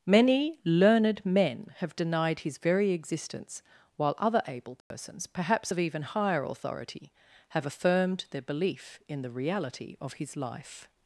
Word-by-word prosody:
Many 260 - +6
learned 210 +5 +6
men 195 +1 +2
have 175 -5 -6
denied 165 -2 0
his 155 -5 -6
very 185 +5 +3
existence, 165 -3 -5 0.4
while 145 -1 +1
other 225 +2 +3
able 125 -1 -11
persons, 180 +8 -11
perhaps 195 +2 0
of 185 - -2
even 160 -3 -1
higher 185 0 0
authority, - - -9 0.4
have 160 -2 -2
affirmed 185 +5 +1
their 140 - -8
belief 155 +7 -4
in 145 -3 -7
the 125 - -8
reality 140 +3 -5
of 135 -2 -10
his 150 -2 -9
life. 130 -5 -9
175 Hz, 145 wpm, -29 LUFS, 150-200 Hz, 0.4 s, Many